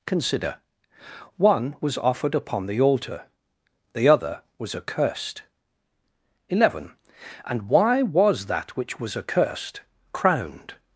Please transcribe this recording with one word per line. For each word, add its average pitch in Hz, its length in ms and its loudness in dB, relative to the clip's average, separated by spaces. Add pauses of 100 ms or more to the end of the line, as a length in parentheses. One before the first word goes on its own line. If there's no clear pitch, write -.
Consider; 127 520 -2 (800)
one 147 440 2
was 147 160 -2
offered 127 360 0
upon 104 340 -4
the 107 140 0
altar, 135 440 2 (680)
the 120 140 2
other 87 340 4 (160)
was 110 180 -8
accursed. - 680 -4 (1040)
Eleven 170 440 0 (520)
And 120 180 -4
why 202 400 4
was 170 420 2
that 90 320 -4
which - 220 -6
was 113 180 -6
accursed - 640 -2 (320)
crowned? 98 640 -2 (200)